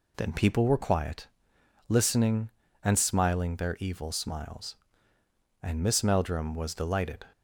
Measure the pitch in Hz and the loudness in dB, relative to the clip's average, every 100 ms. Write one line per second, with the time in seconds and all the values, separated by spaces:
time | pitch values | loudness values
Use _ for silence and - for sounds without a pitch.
0 | _ - - - 104 120 117 135 - 85 | _ -6 -4 2 2 2 2 2 2 0
1 | 76 - - _ _ _ _ _ - 113 | 0 -10 -16 _ _ _ _ _ 2 2
2 | - 120 113 110 110 _ _ _ 101 101 | 4 2 2 2 -4 _ _ _ 2 2
3 | - 98 90 90 87 85 87 85 95 90 | 2 2 2 2 -2 -2 -4 -4 -6 -6
4 | 80 - - 78 - - - - _ _ | -6 -6 -6 -8 -10 -12 -14 -16 _ _
5 | _ _ _ _ _ _ 92 80 95 - | _ _ _ _ _ _ -6 0 0 2
6 | 104 95 90 85 78 80 80 - 82 95 | 4 2 2 -2 -4 -6 -6 -6 -2 -2
7 | 92 - - _ | -2 -8 -16 _